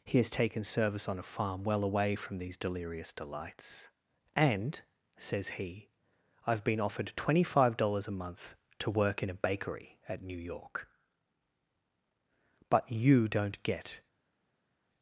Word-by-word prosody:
He - - +2
has 120 -2 +5
taken 115 -2 +1
service 105 0 +3
on 95 -2 -3
a - - -9
farm 95 -3 -4
well 105 -1 +1
away 100 0 +2
from 100 -1 -7
these 90 0 -8
delirious 85 -3 -4
delights, 75 -1 -7 0.5
and, 140 -3 +3 0.3
says 100 -2 -1
he, 100 +1 -8 0.6
'I've 115 -3 +1
been 110 0 +2
offered 105 +1 -3
twenty 170 +4 +3
five 125 -5 +6
dollars 105 -1 +1
a 100 -3 -5
month 90 -1 -9 0.2
to - - -1
work 100 -2 +2
in 100 - -1
a 90 - -7
bakery 95 +1 -3
at - - -6
New 90 -1 -8
York. 85 +1 -9 1.8
But - - +4
you 120 0 +7
don't 105 -1 -1
get - - -4
100 Hz, 145 wpm, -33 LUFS, 95-110 Hz, 1.8 s, you